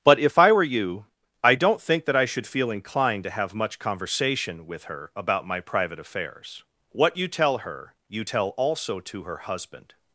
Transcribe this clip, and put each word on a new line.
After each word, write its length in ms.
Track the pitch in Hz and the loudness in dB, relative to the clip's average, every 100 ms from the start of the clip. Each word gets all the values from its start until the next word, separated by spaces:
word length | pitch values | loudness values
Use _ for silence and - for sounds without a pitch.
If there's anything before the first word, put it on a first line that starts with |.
But, 160 | - 139 | 8 6
if 180 | 143 - | 6 6
I 140 | 185 | 6
were 120 | 214 | 6
you, 420 | 160 120 95 92 107 _ _ _ | 2 0 -2 -6 -12 _ _ _
I 120 | 123 | 4
don't 280 | 131 180 202 | 6 4 2
think 240 | - 165 | 0 0
that 100 | 156 | 2
I 100 | 135 | 2
should 220 | 127 - 110 | 2 -2 -6
feel 240 | 135 123 | -2 -2
inclined 540 | 104 - 139 131 104 | -4 -4 0 0 0
to 60 | 92 | -6
have 220 | 110 95 | -4 -4
much 260 | 110 110 - | -2 -6 -4
conversation 880 | 110 95 95 - 135 135 - 82 | -6 -4 -4 -2 -2 -2 -6 -8
with 200 | 80 82 | -12 -12
her 260 | - 73 76 | -10 -12 -10
about 300 | - 92 95 85 | -8 -2 -2 -2
my 140 | 90 | -8
private 380 | - 101 87 80 | -2 -2 -2 -6
affairs. 640 | - 98 78 71 - - _ _ _ | -10 -8 -8 -10 -18 -20 _ _ _
What 280 | 110 160 190 | 0 0 0
you 100 | 180 | -6
tell 320 | - 151 123 | 0 0 0
her 340 | 98 69 - _ _ | -6 -12 -14 _ _
you 160 | 107 | -10
tell 260 | 107 117 98 | -4 -2 -2
also 500 | - 135 156 - 95 | 0 -2 -2 -6 -8
to 240 | - 101 | -8 -12
her 140 | 87 82 | -10 -10
husband." 580 | - 92 - 67 - _ _ | -8 -8 -10 -18 -20 _ _